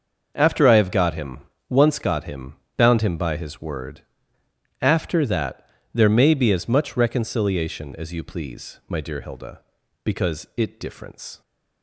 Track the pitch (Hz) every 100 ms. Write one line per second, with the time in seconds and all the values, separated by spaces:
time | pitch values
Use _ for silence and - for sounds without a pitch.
0 | _ _ _ - 156 - 139 110 95 98
1 | 87 80 69 64 - _ _ 123 151 -
2 | 101 80 73 69 65 - _ - 120 117
3 | 110 82 85 78 78 - 80 69 65 73
4 | _ _ _ _ _ _ _ _ 135 160
5 | - 170 135 87 67 - _ _ _ 117
6 | 107 110 147 147 120 92 - 127 - -
7 | 117 123 110 117 101 92 82 - 73 67
8 | 80 85 78 90 71 55 - - _ 85
9 | 76 71 73 65 60 - _ _ _ _
10 | - 98 90 78 - - 113 _ 69 -
11 | - - - - _ _ _ _